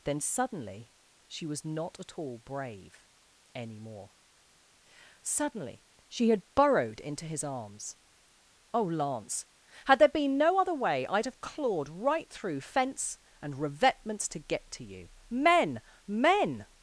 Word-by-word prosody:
Then 145 0 -2
suddenly, 120 - -3 0.4
she - - -9
was 150 0 -6
not 160 +3 -7
at 185 - -15
all 135 -9 -9
brave, 125 -6 -12 0.5
anymore. 110 -4 -13 1.1
Suddenly, 295 -1 -3 0.2
she 235 -2 +1
had 220 -5 +4
burrowed 265 - +4
into 145 +2 -9
his 155 -2 -4
arms. 110 -8 -9 0.8
"Oh 230 0 +2
Lance, 155 -7 -3 0.4
had 270 0 +8
there 300 -1 +10
been 280 -2 0
no 335 +6 +5
other 370 -1 +3
way, 225 - 0
I'd 205 +4 +1
have 260 - -9
clawed 170 - -3
right 280 - -1
through 140 -4 -6
fence 260 - -1 0.2
and 145 -3 -9
revetments 180 - +1
to 175 - -9
get 150 - -6
to 125 - -10
you! 95 -4 -16 0.2
Men, 325 +8 +5 0.3
men! 300 - +3
160 Hz, 135 wpm, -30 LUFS, -, 1.1 s, there